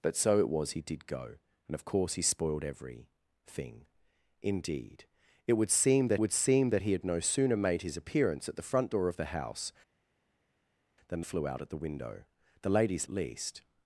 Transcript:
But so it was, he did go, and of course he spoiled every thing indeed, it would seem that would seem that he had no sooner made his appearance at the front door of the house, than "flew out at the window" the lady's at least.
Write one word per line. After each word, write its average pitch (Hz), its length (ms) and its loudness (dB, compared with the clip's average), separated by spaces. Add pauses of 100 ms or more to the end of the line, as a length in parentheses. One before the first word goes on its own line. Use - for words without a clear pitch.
But 82 140 -2
so 104 240 4
it 76 100 4
was, 76 220 -2
he 82 100 -6
did 78 260 -8
go, 62 280 -8 (320)
and 73 80 -4
of 71 100 -10
course 92 300 0
he 90 60 -4
spoiled 78 420 0
every 64 460 -10 (360)
thing 58 400 -12 (580)
indeed, 78 640 -4 (400)
it 120 80 4
would 110 160 4
seem 135 380 4
that 107 140 4
would 107 160 2
seem 131 380 4
that 101 140 2
he 104 100 2
had 92 120 0
no 87 140 0
sooner 127 380 2
made 92 260 2
his 82 140 -6
appearance 90 520 -2
at - 60 -8
the 80 80 -10
front 127 300 0
door 92 160 2
of 87 100 -4
the 78 160 -6
house, 65 400 -6 (1400)
than 85 160 -4
"flew 80 220 -2
out 65 160 -6
at - 80 -12
the 78 120 -6
window" 65 420 -8 (360)
the 95 80 -4
lady's 98 380 2
at - 80 -10
least. 76 500 -6 (240)